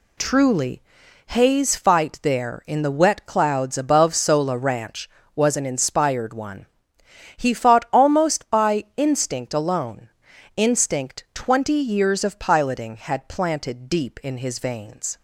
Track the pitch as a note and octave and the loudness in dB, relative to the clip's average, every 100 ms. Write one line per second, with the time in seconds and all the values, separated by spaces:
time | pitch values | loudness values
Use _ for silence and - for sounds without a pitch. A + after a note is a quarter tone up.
0 | _ _ - C4 C#4 F#3 B2+ - _ _ | _ _ 0 2 4 2 -2 -8 _ _
1 | _ _ _ A3+ B3 C4+ C4+ - - E3+ | _ _ _ 2 4 4 -2 0 2 2
2 | D#3+ - D#3 B2+ A#2+ A#2 - D3+ D3 C#3 | 0 -4 -2 -2 -4 -10 -8 -4 -4 2
3 | F3+ G3+ - G3 D3+ C#3 C3 C#3 C3 D3+ | 2 2 -4 0 0 0 -2 -6 2 4
4 | E3 - - D3+ C3+ B2 C3+ B2 A2 - | 4 2 2 2 2 -2 -2 -4 -8 -14
5 | - _ _ - D3 C#3+ C3+ B2+ - E3 | -16 _ _ 0 0 0 -6 -4 -2 0
6 | D3 B2+ A2+ A2+ G#2 G2 - _ _ _ | 0 0 -6 -10 -12 -14 -18 _ _ _
7 | _ - - - B3 A3+ B3 A#3 - A3+ | _ -20 -20 -4 -2 2 4 4 4 4
8 | C#4+ D4+ D#4 - _ A3 G#3+ G#3+ - - | 6 4 2 -2 _ 0 2 -2 -4 -2
9 | D4+ C#4+ - C3 A#2+ D3+ D#3+ F3+ A#2+ G2+ | 0 0 -2 -6 -4 -4 -2 -4 -4 -10
10 | A#2 _ _ - - - A3+ A#3+ - D3 | -20 _ _ -20 -12 -2 0 0 -2 -2
11 | C3 - _ - - B3+ C4+ D4+ C4 G3+ | -6 -14 _ -10 0 0 2 -2 0 0
12 | G3 G3 G#3 - - D#3+ C#3 B2+ A2+ A2 | 0 0 -4 -4 2 2 2 -4 -10 -12
13 | - C3+ _ - F3 D3+ - B2 B2+ F3 | -6 -8 _ -6 -4 -4 -6 -10 -4 -2
14 | A#2+ - C#3 B2+ C3 A#2+ B2+ A#2 G#2 A#2 | -2 -8 -10 -6 -8 -6 -8 -8 -12 -12
15 | - - | -12 -10